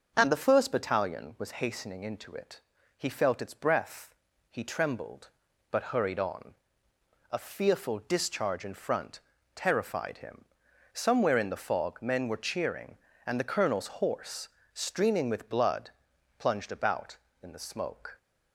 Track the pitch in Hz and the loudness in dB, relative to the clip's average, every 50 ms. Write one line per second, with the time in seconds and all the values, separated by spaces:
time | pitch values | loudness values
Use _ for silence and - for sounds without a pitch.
0 | _ _ _ - 139 139 151 - - 262 269 277 262 - - 123 - - 123 107 | _ _ _ 4 6 6 4 4 6 8 8 8 6 4 0 -2 0 4 4 4
1 | 101 92 82 53 57 76 110 _ 104 - - - 131 117 110 - - 107 92 92 | 4 2 -2 -6 -10 -12 -10 _ -10 -8 -4 -2 -2 -2 -2 -6 -10 -10 -8 -8
2 | 98 110 107 98 - - - - - _ - - _ _ _ _ _ _ _ _ | -6 -8 -8 -8 -10 -12 -12 -12 -12 _ -20 -20 _ _ _ _ _ _ _ _
3 | - 135 - - 160 135 120 - 113 - - _ - 151 165 131 - - - - | -6 -6 0 4 4 4 4 0 -4 -10 -10 _ 2 2 2 2 0 -4 -14 -18
4 | - - _ _ _ _ _ _ _ _ - 117 113 - - - 165 151 127 104 | -18 -20 _ _ _ _ _ _ _ _ -10 -8 -8 -6 -2 0 0 0 0 -4
5 | 76 55 62 - - - _ _ _ _ _ _ _ _ - 107 - - - 123 | -6 -10 -12 -16 -20 -20 _ _ _ _ _ _ _ _ -2 -2 -2 0 0 0
6 | 107 95 95 101 98 87 - - - - - _ _ _ _ _ _ _ _ _ | 0 2 0 -2 -2 -2 -4 -10 -14 -20 -20 _ _ _ _ _ _ _ _ _
7 | _ _ _ _ _ _ - 120 - - - - 196 196 185 - - 127 110 104 | _ _ _ _ _ _ -6 -6 -6 -10 -6 0 2 2 2 2 0 -4 -4 -4
8 | - _ 180 170 - - - - 113 101 92 87 - 101 95 - - - 127 98 | -2 _ 0 0 0 -2 -2 -2 -2 -2 -2 -2 -6 -10 -12 -10 -2 0 0 0
9 | 73 - - - _ _ _ _ _ _ _ - - 190 160 113 98 - - 92 | 0 -8 -16 -20 _ _ _ _ _ _ _ -2 0 2 2 2 0 -2 -4 -4
10 | 55 - - - - - - - _ _ _ _ _ _ _ _ _ _ _ - | -4 -6 -10 -12 -14 -14 -16 -16 _ _ _ _ _ _ _ _ _ _ _ -2
11 | - 226 247 254 220 165 131 117 104 98 92 - - - 113 90 82 87 - - | 2 4 4 6 6 6 6 4 4 2 -2 -6 -2 0 0 0 0 -2 -4 -6
12 | 113 120 127 127 127 117 110 - - - - 180 170 127 87 65 58 - - _ | -2 0 0 0 0 -2 -4 -2 -4 -4 -2 0 -2 -2 -4 -6 -12 -14 -18 _
13 | _ _ _ _ _ 123 120 123 - - - 208 196 156 113 95 - - - - | _ _ _ _ _ -4 -2 -2 -2 -2 2 2 4 4 2 0 -2 -6 -4 -2
14 | 202 160 110 - - - - - - - _ _ _ _ _ - - - _ - | 0 0 0 -2 -6 -12 -12 -12 -12 -14 _ _ _ _ _ -8 -8 -6 _ 2
15 | 196 226 214 185 139 120 110 101 - _ 113 120 120 101 65 50 - - _ _ | 2 4 4 2 2 0 -2 -4 -4 _ 0 2 4 2 2 0 -8 -14 _ _
16 | _ _ _ _ _ _ _ _ - 127 107 104 - - 101 - - 107 95 - | _ _ _ _ _ _ _ _ 0 0 0 0 -4 -8 -6 0 0 0 0 0
17 | - - - - _ _ _ _ - 87 80 - - - - 107 90 - - _ | -6 -14 -20 -20 _ _ _ _ -16 -16 -14 -12 -12 -10 -6 -6 -6 -6 -6 _
18 | _ - - _ _ _ _ _ _ _ | _ -16 -16 _ _ _ _ _ _ _